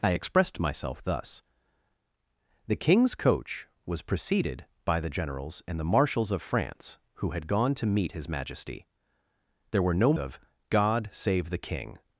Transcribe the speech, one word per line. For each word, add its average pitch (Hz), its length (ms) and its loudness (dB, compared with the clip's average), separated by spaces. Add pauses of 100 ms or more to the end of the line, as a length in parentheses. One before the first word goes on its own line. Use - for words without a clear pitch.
I 98 100 4
expressed - 480 0
myself 73 440 -2
thus: - 380 -2 (1300)
"The 110 100 2
King's 233 380 4
coach - 520 0 (180)
was 87 200 -4
preceded 90 600 -2 (200)
by 82 160 2
the 80 80 -4
generals 71 580 -4
and 85 100 -4
the 80 140 0
marshals 113 400 2
of 90 100 0
France - 560 -4 (180)
who - 160 -2
had 80 160 -6
gone 113 260 2
to 120 120 -4
meet 101 280 2
his 78 160 -6
Majesty. 65 580 -6 (840)
There 98 100 2
were 90 120 2
no 117 260 4
of 69 200 -8 (300)
'God 107 420 2
save 90 380 0
the 85 160 -6
King!' 58 320 -8 (240)